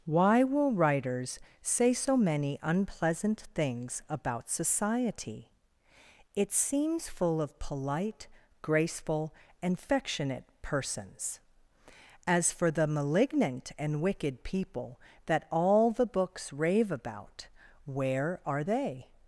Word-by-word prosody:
Why 190 +10 +6
will 280 +1 +2
writers 135 - +1 0.2
say 245 +1 +4
so 265 +2 +2
many 150 - +1
unpleasant 180 +3 0
things 125 -6 -3
about 130 -6 -5
society? 205 - 0 0.9
It 200 0 0
seems 310 +4 +2
full 170 -4 0
of 150 -1 -5
polite, 145 +10 -5 0.4
graceful, 155 0 0 0.3
and 180 +1 0
affectionate 160 - -2 0.2
persons. - - -4 0.9
As 175 -2 +5
for 170 0 +1
the 155 0 +2
malignant 150 - +1
and 150 +1 -2
wicked 160 -9 -2
people 125 -10 -6 0.3
that 155 -3 +1
all 200 +8 +5
the 245 +2 +2
books 185 -2 -3
rave 175 +9 +2
about, 145 -7 -9 0.4
where 135 +4 -2
are 145 0 -2
they? 210 - -2
165 Hz, 110 wpm, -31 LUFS, 145-210 Hz, 0.9 s, Why